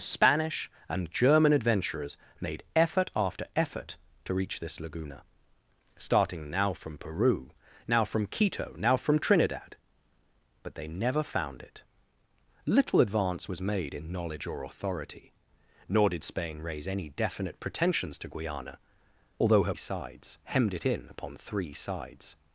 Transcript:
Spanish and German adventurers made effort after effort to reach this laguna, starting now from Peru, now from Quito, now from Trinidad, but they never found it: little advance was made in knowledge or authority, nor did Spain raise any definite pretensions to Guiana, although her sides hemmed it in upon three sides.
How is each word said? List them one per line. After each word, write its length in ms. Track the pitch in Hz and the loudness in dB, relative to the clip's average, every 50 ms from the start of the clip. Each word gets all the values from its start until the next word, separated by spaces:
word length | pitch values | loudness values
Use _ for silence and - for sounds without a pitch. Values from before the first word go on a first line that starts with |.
Spanish 680 | - - - - 127 131 143 156 156 160 - - - - _ - - - | -2 -4 2 4 6 6 6 4 0 -2 -4 -6 -10 -10 _ -20 -8 -4
and 220 | 85 95 87 85 | -4 -2 -2 -4
German 420 | - - 120 135 151 156 156 151 147 | 0 4 6 6 8 8 8 6 6
adventurers 640 | 139 107 117 110 98 90 - - 78 71 71 - _ - - _ - | 4 4 4 2 2 2 -2 -4 -6 -6 -8 -8 _ -20 -20 _ -6
made 240 | 85 82 80 - - _ _ | -6 -6 -6 -6 -10 _ _
effort 360 | 160 165 160 - 190 185 - _ | 2 2 4 2 -2 -2 0 _
after 300 | 113 101 92 - - 90 - _ | 0 0 0 -2 -6 -10 -4 _
effort 420 | 160 165 - - - - - - _ - _ _ _ _ | -2 -2 0 -4 -10 -10 -10 -16 _ -20 _ _ _ _
to 80 | - 95 | -2 0
reach 260 | 95 95 92 - - | 0 0 -2 -4 -8
this 200 | 82 80 - - | -6 -8 -6 -8
laguna, 440 | 80 80 73 82 78 73 67 64 - _ _ _ _ _ _ _ _ _ _ _ _ _ _ | -8 -8 -6 -8 -8 -8 -10 -14 -18 _ _ _ _ _ _ _ _ _ _ _ _ _ _
starting 520 | - - - 123 110 95 - 90 82 76 73 | -6 0 4 4 4 4 4 0 -8 -6 -4
now 240 | 80 95 101 101 90 | 0 2 2 2 0
from 240 | - - 80 78 | -2 -8 -10 -10
Peru, 540 | - - - 80 85 113 131 104 73 64 - - _ _ - - - _ | -8 -10 -8 0 2 4 4 4 2 -2 -12 -20 _ _ -20 -20 -16 _
now 160 | - 117 117 110 | 0 2 2 2
from 220 | - - 110 107 | 2 0 -2 -2
Quito, 500 | - - - - 196 - - 80 - 67 | -2 0 0 0 0 0 -4 -6 -6 -6
now 200 | 73 95 117 131 | 0 2 2 2
from 220 | 123 - - 151 151 | 2 4 2 2 2
Trinidad, 560 | - - 208 175 113 78 71 67 - - - _ _ _ _ _ _ _ _ _ _ _ _ _ _ _ _ _ _ | 4 4 4 4 4 2 0 -8 -10 -14 -20 _ _ _ _ _ _ _ _ _ _ _ _ _ _ _ _ _ _
but 120 | 85 - | -12 -8
they 120 | - 78 | -8 -8
never 340 | 78 80 92 110 123 135 151 | -6 -4 -2 0 0 0 0
found 400 | 151 - - 92 78 71 67 - | -2 -2 -4 -4 -4 -4 -8 -12
it: 220 | - - _ - _ _ _ _ _ _ _ _ _ _ _ _ _ _ _ _ _ | -16 -16 _ -20 _ _ _ _ _ _ _ _ _ _ _ _ _ _ _ _ _
little 340 | - 196 233 254 - - 170 | 2 2 2 2 4 4 4
advance 480 | 127 101 101 110 98 92 90 82 - | 4 6 4 2 2 2 0 -4 -4
was 160 | - 92 87 | -6 -6 -2
made 320 | 92 98 104 98 82 69 - | -2 -2 0 0 -2 -4 -6
in 180 | 76 80 80 | -8 -6 -4
knowledge 360 | 90 92 85 82 78 73 - | -4 -4 -4 -4 -6 -6 -6
or 160 | 87 80 71 67 | -6 -6 -6 -8
authority, 680 | 69 - - - 98 92 80 73 - - - - - _ _ _ _ _ _ _ _ _ _ - - | -10 -8 -6 -4 -4 -2 -4 -6 -8 -12 -16 -18 -20 _ _ _ _ _ _ _ _ _ _ -6 2
nor 180 | 98 107 104 98 | 4 6 6 6
did 140 | 87 82 - | 4 0 -4
Spain 360 | - - 92 87 82 78 76 | -4 -4 -4 -6 -4 -6 -6
raise 280 | 80 82 80 76 76 | -6 -6 -6 -4 -4
any 220 | 92 95 98 82 78 | -4 -4 -4 -4 -6
definite 500 | - - 110 104 - - 101 87 - _ | -2 -2 -2 -2 -2 -4 -4 -6 -6 _
pretensions 580 | - - - - 165 185 170 - - 78 73 | -10 -8 -2 0 0 0 0 0 -4 -6 -8
to 120 | - - 78 | -10 -10 -10
Guiana, 500 | - 78 80 78 73 69 65 67 67 _ _ _ _ _ _ _ _ _ _ _ _ | -8 -6 -6 -4 -6 -6 -8 -10 -14 _ _ _ _ _ _ _ _ _ _ _ _
although 260 | _ 120 104 110 104 92 | _ 4 6 6 6 4
her 100 | 98 90 | 2 -2
sides 640 | - - - 98 90 71 62 64 - - - - _ _ | -4 -4 -4 -4 -6 -6 -10 -12 -14 -14 -14 -14 _ _
hemmed 280 | - - 135 123 101 92 | 0 2 2 2 2 0
it 120 | 85 - | 0 0
in 220 | 131 117 73 64 73 | 0 -2 -2 -6 -12
upon 280 | - - - 69 71 | -12 -10 -10 -10 -10
three 360 | - - - 107 101 90 76 71 | -12 -10 -4 -4 -4 -4 -4 -6
sides. 640 | - - - 95 85 64 64 64 - - - - _ _ _ | -6 -6 -4 -4 -6 -8 -10 -12 -12 -12 -12 -12 _ _ _